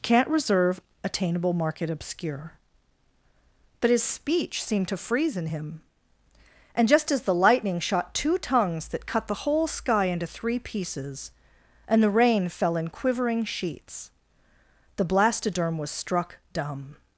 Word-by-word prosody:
Can't 235 Hz, +2 st, +5 dB
reserve 190 Hz, -, +2 dB, 0.2 s
attainable 180 Hz, -2 st, -1 dB
market 165 Hz, -1 st, -2 dB
obscure" 160 Hz, 0 st, -8 dB, 1.3 s
But 235 Hz, -, +4 dB
his 240 Hz, -1 st, +4 dB
speech 320 Hz, +8 st, -1 dB
seemed 200 Hz, -4 st, -1 dB
to 195 Hz, -, -3 dB
freeze 260 Hz, -, -1 dB
in 165 Hz, -2 st, -4 dB
him, 155 Hz, 0 st, -7 dB, 0.9 s
and 235 Hz, -1 st, +4 dB
just 300 Hz, +1 st, +5 dB
as 270 Hz, -4 st, +1 dB
the 190 Hz, -, +1 dB
lightning 190 Hz, -1 st, +4 dB
shot 180 Hz, +1 st, -1 dB
two 325 Hz, +6 st, +1 dB
tongues 205 Hz, -, 0 dB
that -, -, -6 dB
cut 225 Hz, 0 st, -2 dB
the 205 Hz, -, -4 dB
whole 310 Hz, +2 st, +2 dB
sky 225 Hz, -10 st, +1 dB
into 175 Hz, -2 st, -2 dB
three 230 Hz, +8 st, -3 dB
pieces 140 Hz, -, -7 dB, 0.6 s
and 225 Hz, 0 st, +5 dB
the 215 Hz, -1 st, +5 dB
rain 225 Hz, -4 st, +5 dB
fell 170 Hz, -1 st, -1 dB
in 165 Hz, 0 st, -3 dB
quivering 245 Hz, -, -1 dB
sheets 180 Hz, -, -7 dB, 0.8 s
the 200 Hz, -, 0 dB
Blastoderm 190 Hz, -3 st, +2 dB
was 150 Hz, -1 st, -5 dB
struck 175 Hz, -1 st, -3 dB
dumb. 145 Hz, -3 st, -6 dB
195 Hz, 145 wpm, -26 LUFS, 170-235 Hz, 1.3 s, Can't